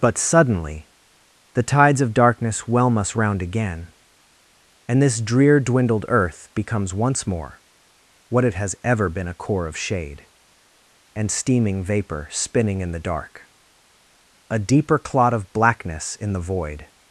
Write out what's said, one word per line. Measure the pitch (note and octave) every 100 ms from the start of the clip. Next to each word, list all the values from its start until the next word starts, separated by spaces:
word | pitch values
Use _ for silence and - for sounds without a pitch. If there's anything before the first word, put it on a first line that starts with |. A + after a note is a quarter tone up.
But | - -
suddenly | - E3 C#3 F#2+ D#2 D#2 - _ _ _ _ _ _
The | -
tides | A#2+ C#3+ C#3+ C3+
of | C3
darkness | A2 A#2+ A2+ A#2 G#2 -
whelm | A#2+ B2 A2
us | F#2+
round | A2+ G#2+ G2
again | F2+ A2 G#2+ E2 E2 _ _ _ _ _ _ _ _ _ -
And | B2+
this | C#3 A2+
drear | G#2+ B2 C#3 D3
dwindled | B2 B2+ B2 A2 -
earth | A#2 F2+ - -
becomes | - G#2 A2+ F#2+
once | F#2 B2 C3+ -
more | F2 C#2 - _ _ _ _ _ _ _
What | B2+
it | B2
has | F2+ G2+ -
ever | A#2+ A#2 F#2
been | F2 F2
a |
core | E2+ - G2 E2
of | -
shade | - G2 D2 C#2+ - _ _ _ _ _ _ _ _
And | G#2+ G#2+
steaming | - - B2 A2 F#2+
vapor | F#2 G#2 - D2+ D2
spinning | - - B2 A2 F#2+
in | F2+
the | E2+
dark, | F2+ D#2+ - - - _ _ _ _ _ _ _ _ _ _
A | A2+
deeper | G2 C#3 D3 D3+
clot | - C3+ A#2+
of | A#2 F#2+
blackness | G#2+ A2+ A2 F2+ D#2+ -
in | - G#2
the | F#2+
void! | F2 F#2+ D2+ D2+ D#2+ _ _